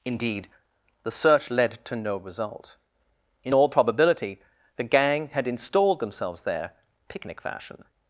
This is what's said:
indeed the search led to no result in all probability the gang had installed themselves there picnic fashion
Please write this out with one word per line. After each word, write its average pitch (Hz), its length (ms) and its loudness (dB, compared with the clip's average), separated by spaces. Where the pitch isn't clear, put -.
indeed 117 460 -4
the 113 80 -6
search 151 400 4
led 123 340 0
to 127 100 -8
no 107 220 -4
result 95 580 -12
in 135 120 0
all 135 160 6
probability 120 720 2
the 120 80 -4
gang 143 440 2
had 131 180 -4
installed 185 520 0
themselves 98 440 -8
there 85 300 -6
picnic - 320 -14
fashion - 440 -12